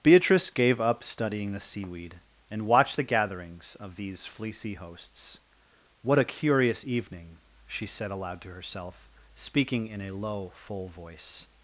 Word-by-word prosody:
Beatrice 180 +3 +9
gave 125 -2 +4
up 120 +1 +2
studying 105 -4 -3
the 100 - -6
seaweed 90 -4 -6 0.3
and 110 0 -5
watched 120 +3 +6
the 145 - +1
gatherings 90 -8 -1
of 95 -4 -13
these 95 -3 -7
fleecy 110 -1 -7
hosts. 85 -2 -8 0.6
"What 140 +4 +5
a 135 - +6
curious 130 -3 +3
evening," 90 -10 -5 0.3
she - - -6
said 105 - -4
aloud 90 -2 -7
to 95 - -14
herself, 90 0 -10 0.3
speaking 125 -5 0
in 105 -2 -10
a 100 0 -8
low 100 -1 -6
full 95 -3 -9
voice. 85 -2 -9
100 Hz, 150 wpm, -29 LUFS, 90-120 Hz, 0.6 s, Beatrice